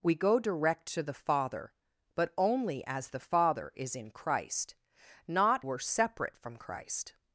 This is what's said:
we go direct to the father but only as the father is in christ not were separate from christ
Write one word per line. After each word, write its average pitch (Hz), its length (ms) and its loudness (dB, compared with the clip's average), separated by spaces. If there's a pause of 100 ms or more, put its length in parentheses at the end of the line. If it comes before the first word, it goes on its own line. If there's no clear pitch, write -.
we 170 120 4
go 202 240 4
direct 165 540 0
to 165 100 -2
the 147 100 -6
father 135 600 -2 (420)
but 165 220 0
only 208 480 2
as 135 260 -6
the 127 80 -8
father 165 560 2
is 131 200 -6
in 110 140 -10
christ - 680 -4 (520)
not 202 340 2
were 131 180 -6
separate - 580 -2
from 120 200 -12
christ - 600 -10 (180)